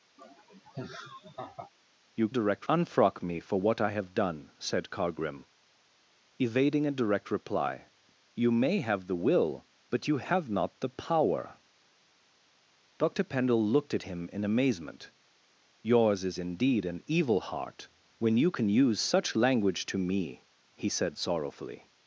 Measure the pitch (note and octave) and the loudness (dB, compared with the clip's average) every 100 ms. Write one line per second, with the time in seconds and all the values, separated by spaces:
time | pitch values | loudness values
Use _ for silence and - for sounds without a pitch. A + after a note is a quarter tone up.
0 | _ - - G2 _ F#3+ - - - - | _ -20 -20 -20 _ -20 -16 -12 -12 -14
1 | - C6+ - - - - - _ _ _ | -16 -18 -18 -16 -16 -16 -18 _ _ _
2 | _ - A2 B2 G#2 G2 - D#3+ E3+ - | _ -2 0 2 0 0 0 0 2 4
3 | G2+ - F2 E2+ - G2+ G#2 A2+ G#2 G#2 | 4 2 -6 -6 -2 0 0 0 -2 -2
4 | F#2 G2+ F#2+ D#2 C#2 _ - G2 - - | -4 -2 -2 -4 -14 _ -4 -4 -4 -4
5 | F2 D#2 D#2+ C#2+ - _ _ _ _ _ | -4 -2 -8 -8 -18 _ _ _ _ _
6 | _ _ _ _ B2 A#2 C#3+ D3 D3 C3+ | _ _ _ _ -2 2 2 2 -2 0
7 | A2 G2+ - G2+ - G2 C2+ C2 - _ | 0 0 0 -6 -2 -2 -2 -6 -14 _
8 | _ _ _ - A#2+ A#2 C3+ G3 A2+ G2+ | _ _ _ 0 2 4 2 0 0 -4
9 | F#2 F2 G#2+ E3+ E2+ C2+ _ _ _ B2 | -2 0 2 4 2 -2 _ _ _ -4
10 | - C#3+ - F3+ C#3 G2 F2 _ C3 - | -2 -4 0 -2 0 -2 -2 _ -8 -8
11 | - E3 A2+ D2 - - _ _ _ _ | -2 2 2 0 -6 -16 _ _ _ _
12 | _ _ _ _ _ _ _ _ _ _ | _ _ _ _ _ _ _ _ _ _
13 | D3+ - F#3+ C3 B2 A#2 G#2+ C#3 - G2+ | -2 0 -2 0 2 2 4 2 0 -6
14 | - F2 E2+ G2+ G#2 A2+ C3+ F#2 D2 A1 | -4 -8 -6 -4 0 2 2 -2 -8 -16
15 | - _ _ _ _ _ _ _ G#2+ A#2+ | -20 _ _ _ _ _ _ _ 4 6
16 | A2+ G2+ F#2 F2+ F2+ F2 C3 A#2 F2 F2 | 6 4 -2 -4 -6 0 2 2 -2 -6
17 | - D#3+ C#3 F#2+ - D2+ B1 - - _ | -2 0 2 2 0 -6 -8 -12 -20 _
18 | _ _ A2+ A2+ E3+ F3 G#2 A2 C3+ G#2 | _ _ 2 4 2 2 2 4 4 2
19 | - F#3 F3+ A2+ B2 B2+ G2 F2+ - G2 | 2 0 2 2 4 4 2 0 -4 -2
20 | F2+ G2 D#2+ B1 _ _ _ _ G#2+ - | 0 -2 -4 -8 _ _ _ _ -4 -2
21 | F2+ D2 - E2+ C#2+ - C2 B1 _ _ | -4 -4 -4 -2 -4 -8 -12 -12 _ _